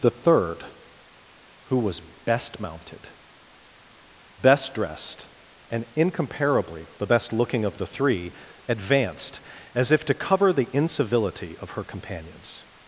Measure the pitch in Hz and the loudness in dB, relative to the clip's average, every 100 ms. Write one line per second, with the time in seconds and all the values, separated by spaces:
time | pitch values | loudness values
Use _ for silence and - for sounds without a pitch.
0 | 120 - 170 151 85 82 - - - - | 2 4 4 4 2 -6 -12 -18 -20 -20
1 | - - - - - - - 127 107 - | -20 -20 -20 -20 -20 -20 -2 0 0 -4
2 | - - - 117 - - 90 80 - - | -12 -8 -2 0 -2 -6 -10 -10 -16 -18
3 | - - - - - - - - - - | -20 -20 -20 -20 -20 -20 -20 -20 -20 -20
4 | - - - - 131 143 - - 87 78 | -20 -20 -20 2 4 4 2 -4 -6 -6
5 | - - - - - - - 113 117 - | -12 -12 -16 -20 -20 -20 -6 -6 -4 0
6 | 175 - 143 - 147 127 90 80 73 - | 2 0 -6 0 2 2 0 -10 -14 -8
7 | 101 117 - 113 120 120 104 - 90 - | 2 2 2 0 0 0 -2 -4 -8 0
8 | 139 95 87 - - - - 113 98 139 | 0 0 -4 -12 -20 -14 -4 -4 2 2
9 | 104 76 - - - - - 123 131 151 | 2 -4 -10 -10 -16 -20 -6 0 2 2
10 | - 135 - 190 196 151 120 139 160 - | 2 -2 2 4 4 4 2 0 0 0
11 | 113 117 101 - 87 82 95 - 98 101 | 2 2 2 -4 -12 -12 -10 -10 -10 -12
12 | - 90 80 - - - - - | -10 -10 -10 -16 -16 -16 -18 -20